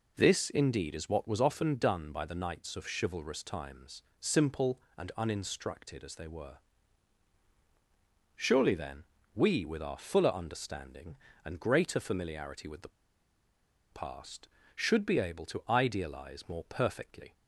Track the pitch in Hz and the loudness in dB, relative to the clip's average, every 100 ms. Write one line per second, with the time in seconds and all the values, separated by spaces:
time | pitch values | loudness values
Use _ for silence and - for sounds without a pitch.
0 | _ - 143 190 - - 139 117 76 76 | _ 6 6 6 2 4 4 4 0 -4
1 | - 101 - 104 139 - 160 131 127 90 | 0 0 0 4 4 4 0 2 2 2
2 | 76 76 80 87 90 80 - 95 - - | -4 -6 -4 -2 -4 -6 -8 -10 -8 -2
3 | - 87 76 76 - 92 71 67 65 - | -2 -2 -8 -10 -6 -8 -8 -12 -16 -18
4 | _ _ - 156 147 135 131 127 _ - | _ _ 0 4 4 2 -2 -2 _ -12
5 | 90 - 113 104 95 - - 82 - 73 | -8 -2 0 0 -4 -6 -6 -8 -12 -14
6 | - - 82 80 69 - _ _ _ _ | -12 -12 -10 -10 -12 -16 _ _ _ _
7 | _ _ _ _ _ _ _ _ _ _ | _ _ _ _ _ _ _ _ _ _
8 | _ _ _ - - 254 196 85 71 69 | _ _ _ -6 4 6 6 2 -4 -10
9 | - _ _ 104 196 151 76 78 73 71 | -18 _ _ 2 4 4 -2 -6 -6 -8
10 | - 196 156 92 82 - - 73 67 65 | 2 4 4 2 -6 -8 -8 -10 -10 -14
11 | 82 - - - - 87 107 143 160 - | -14 -16 -20 -14 -10 -4 2 2 2 -2
12 | - 95 85 78 71 69 78 76 - _ | -2 -4 -2 -6 -8 -10 -12 -12 -14 _
13 | _ _ _ _ _ _ _ _ _ - | _ _ _ _ _ _ _ _ _ -10
14 | 71 65 - - - _ _ - - 226 | -8 -8 -14 -18 -20 _ _ -4 4 4
15 | 208 160 90 85 78 - - 120 131 104 | 6 2 2 -4 -6 -6 4 4 4 2
16 | 82 69 69 71 - 85 - - 120 - | -4 -6 -12 -14 -8 -8 -6 0 0 0
17 | - - - _ | -14 -14 -18 _